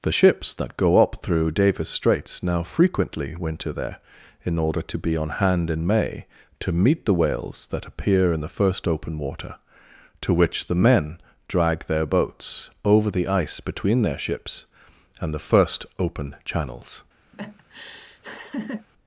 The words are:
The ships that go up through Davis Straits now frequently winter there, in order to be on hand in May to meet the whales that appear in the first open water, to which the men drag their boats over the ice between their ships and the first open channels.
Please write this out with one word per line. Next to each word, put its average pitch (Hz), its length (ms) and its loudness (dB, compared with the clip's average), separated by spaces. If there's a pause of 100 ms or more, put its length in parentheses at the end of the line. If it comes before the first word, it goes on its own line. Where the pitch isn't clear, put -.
The - 80 0
ships - 440 2
that - 240 -8
go 90 200 4
up 110 240 4
through 80 300 0
Davis 98 380 2
Straits - 520 -2
now 87 220 0
frequently 82 720 0
winter 80 380 -6
there, 64 260 -6 (460)
in 85 120 0
order 80 240 0
to - 160 -6
be 82 200 0
on 78 100 -2
hand 87 420 0
in 82 160 -2
May 98 400 0 (360)
to 95 100 -2
meet 101 320 2
the 101 100 2
whales 71 540 0
that - 180 -6
appear 92 460 2
in 80 80 0
the 76 80 -6
first 95 400 0
open 80 300 -2
water, 69 380 -8 (680)
to - 120 2
which 85 340 2
the 87 80 0
men 90 440 4 (300)
drag 82 360 2
their 78 200 0
boats - 640 -2 (160)
over 107 260 4
the 90 160 0
ice 92 320 -2
between 113 420 0
their 80 160 0
ships - 460 -6 (560)
and 80 140 -4
the 76 120 -8
first - 400 2 (120)
open 76 480 -4
channels. - 580 -6 (2000)